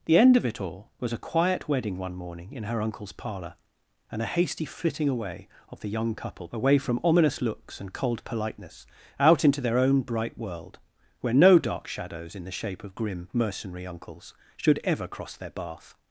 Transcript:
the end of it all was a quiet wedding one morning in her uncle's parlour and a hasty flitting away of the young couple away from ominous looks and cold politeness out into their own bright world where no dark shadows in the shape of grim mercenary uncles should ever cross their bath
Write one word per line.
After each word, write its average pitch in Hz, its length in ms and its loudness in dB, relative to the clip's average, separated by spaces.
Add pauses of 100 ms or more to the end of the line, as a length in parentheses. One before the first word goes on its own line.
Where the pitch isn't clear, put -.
the 160 120 6
end 247 180 10
of 196 100 2
it 113 140 -2
all 92 300 -6 (100)
was 123 140 -2
a 117 40 -4
quiet 175 520 -2
wedding 113 280 -2
one 92 180 -6
morning 87 360 -10
in 120 120 -8
her 113 180 -4
uncle's 107 300 -6
parlour 92 420 -10 (580)
and 107 100 -6
a 110 100 -4
hasty 170 340 -2
flitting 151 420 -2
away 107 400 -4 (220)
of - 120 -14
the 104 80 -6
young 113 260 -2
couple - 360 -10
away 131 280 4
from 127 240 -2
ominous 160 380 4
looks - 380 -4
and 98 140 -10
cold 120 300 -4
politeness 107 640 -8 (320)
out 151 260 6
into 143 160 4
their 120 160 0
own 135 240 4
bright 113 360 -4
world 90 420 -10 (420)
where 117 140 0
no 175 240 10
dark 95 280 -2
shadows 85 480 -10
in 90 100 -8
the 92 60 -8
shape 95 320 -6
of 98 120 -12
grim 95 360 -4
mercenary 95 540 -2
uncles 85 480 -12 (240)
should - 260 4
ever 113 240 -2
cross - 300 -10
their 87 140 -10
bath 85 420 -10 (180)